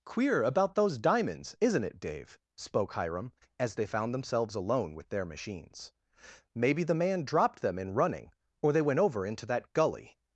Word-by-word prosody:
"Queer 250 +3 +2
about 190 0 +3
those 205 -7 +3
diamonds, 110 - +1
isn't - - +4
it, - - -7
Dave?" - - -10 0.2
spoke - - -2
Hiram 90 +9 -4 0.3
as 125 -5 -1
they - - -1
found 110 +4 -2
themselves 115 -4 -2
alone 95 -4 -1
with 80 - -15
their 100 -2 -3
machines. 75 -4 -11 0.6
"Maybe 140 +9 +3
the 170 -1 +2
man 175 +1 +1
dropped 235 - +2
them 90 - -1
in 95 0 -6
running, - - 0 0.3
or 150 -1 +5
they 160 - +5
went 145 -3 +2
over 145 - +2
into 110 +1 -7
that 120 -1 -3
gully." 155 - 0
125 Hz, 180 wpm, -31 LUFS, -, 0.6 s, or